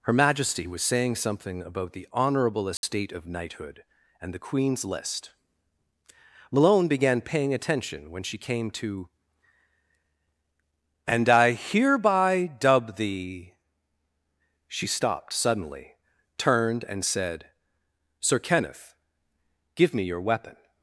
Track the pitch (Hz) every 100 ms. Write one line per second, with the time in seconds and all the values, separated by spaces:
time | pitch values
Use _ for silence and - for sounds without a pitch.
0 | - 120 143 143 131 - 87 87 - 123
1 | 123 113 113 92 101 90 87 90 90 95
2 | 87 120 131 139 120 107 98 87 - 107
3 | 101 90 85 85 85 - 76 - _ _
4 | _ _ 92 90 - 135 135 127 101 85
5 | - - - _ _ _ _ _ _ _
6 | _ _ _ - - 131 165 202 170 139
7 | 135 123 - 160 139 127 - 143 - 73
8 | 76 87 95 110 - 120 113 - 110 98
9 | 90 _ _ _ _ _ _ _ _ _
10 | _ _ _ _ _ _ _ _ _ _
11 | - 117 117 120 120 117 - 208 269 277
12 | 208 190 185 185 180 127 135 131 113 101
13 | 104 98 92 92 87 _ _ _ _ _
14 | _ _ _ _ _ _ _ - - -
15 | 123 85 - - 120 110 78 69 - _
16 | _ _ _ - - 120 113 117 - 98
17 | - - 92 82 - _ _ _ _ _
18 | _ _ - 127 - 170 82 - - _
19 | _ _ _ _ _ _ _ - 170 117
20 | 92 87 98 113 - - _ _